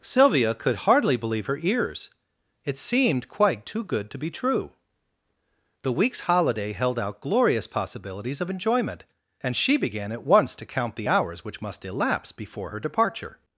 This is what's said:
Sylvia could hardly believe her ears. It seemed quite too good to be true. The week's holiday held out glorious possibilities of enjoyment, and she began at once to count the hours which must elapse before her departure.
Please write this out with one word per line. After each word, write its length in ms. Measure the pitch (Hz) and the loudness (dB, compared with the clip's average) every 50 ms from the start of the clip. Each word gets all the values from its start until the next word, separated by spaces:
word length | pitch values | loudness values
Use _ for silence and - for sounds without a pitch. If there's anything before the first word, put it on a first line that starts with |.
Sylvia 540 | - - - 247 269 277 185 139 113 110 113 | -10 0 6 6 6 8 8 4 4 4 2
could 220 | - - 135 117 | 2 0 0 0
hardly 380 | - - - 233 285 240 185 131 | 2 4 4 4 6 6 2 2
believe 300 | 117 117 113 113 110 101 | 2 0 -2 -2 -2 -2
her 140 | - 139 143 | -2 -4 -2
ears. 480 | 156 180 233 254 180 80 73 - - - _ _ _ _ _ _ _ _ _ _ _ | 0 0 0 0 -2 -4 -6 -10 -14 -16 _ _ _ _ _ _ _ _ _ _ _
It 120 | 147 135 | -6 -4
seemed 520 | - - - - 254 269 214 139 127 - _ | -4 -2 0 2 2 2 2 2 0 -2 _
quite 360 | - - 208 196 127 104 - | 2 4 4 4 4 0 -8
too 180 | - - 220 214 | -8 -8 -8 -4
good 260 | - 214 208 202 208 | -2 -2 -2 -2 -4
to 60 | - | -8
be 140 | 135 147 170 | -6 -6 -6
true. 400 | - - - 262 269 196 87 - _ _ _ _ _ _ _ _ _ _ _ _ _ _ _ _ _ _ _ _ _ _ - | -6 -4 -2 0 0 0 -2 -6 _ _ _ _ _ _ _ _ _ _ _ _ _ _ _ _ _ _ _ _ _ _ -4
The 80 | 135 | -2
week's 300 | 120 135 214 247 - - | 0 2 0 0 0 -4
holiday 520 | - - 175 180 170 135 113 107 101 107 101 | 0 2 2 4 4 2 0 0 -2 -4 -2
held 240 | 92 127 127 123 | 0 0 0 0
out 240 | 117 104 101 104 _ | 0 -4 -4 -6 _
glorious 460 | - 139 175 254 254 190 127 110 - | -4 0 2 2 4 4 2 0 -2
possibilities 760 | - - 113 98 - - - 92 98 95 101 101 123 143 139 | -2 -2 -4 -4 -4 -6 -10 -10 -8 -8 -6 -6 -6 -4 -4
of 80 | 180 170 | -6 -6
enjoyment, 560 | 190 185 - 220 233 247 208 117 87 - - _ _ _ _ _ _ _ | -6 -4 0 0 0 2 0 -2 -6 -10 -14 _ _ _ _ _ _ _
and 140 | - 127 120 | -4 -2 0
she 220 | - - - 285 | 0 2 2 2
began 340 | 277 196 123 95 104 101 104 | 2 2 -2 -2 -4 -4 -6
at 140 | 113 117 104 | -6 -6 2
once 300 | 135 175 214 147 123 - | 4 4 6 6 2 -6
to 100 | - 110 | -10 -12
count 300 | - - 135 120 113 - | -4 -4 -2 -2 -2 -4
the 140 | - 104 | -4 -2
hours 360 | 123 170 196 131 85 85 82 - | 0 2 2 0 -2 -6 -10 -10
which 180 | 107 - - | -12 -10 -8
must 240 | 107 104 - - - | -8 -8 -8 -8 -10
elapse 460 | 95 92 127 208 269 - - - - | -8 -4 -2 -2 -2 -2 -4 -6 -12
before 380 | - - 110 - - 104 95 82 | -12 -12 -12 -10 -8 -8 -8 -8
her 100 | 101 107 | -8 -6
departure. 600 | 104 151 - - - 196 - - 98 78 - _ _ _ _ | -8 -4 0 0 0 0 0 -8 -12 -12 -14 _ _ _ _